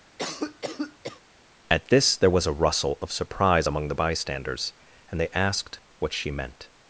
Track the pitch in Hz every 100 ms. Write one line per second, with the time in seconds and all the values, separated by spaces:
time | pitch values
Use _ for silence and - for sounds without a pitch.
0 | _ - - - - - - - 294 -
1 | - - _ _ _ _ - 80 - 131
2 | - - 95 87 82 73 80 - 71 71
3 | 92 - - - 98 87 76 73 76 73
4 | 80 80 - 69 65 64 - - - -
5 | - 87 - 92 98 98 - - _ _
6 | - - - 71 65 - - _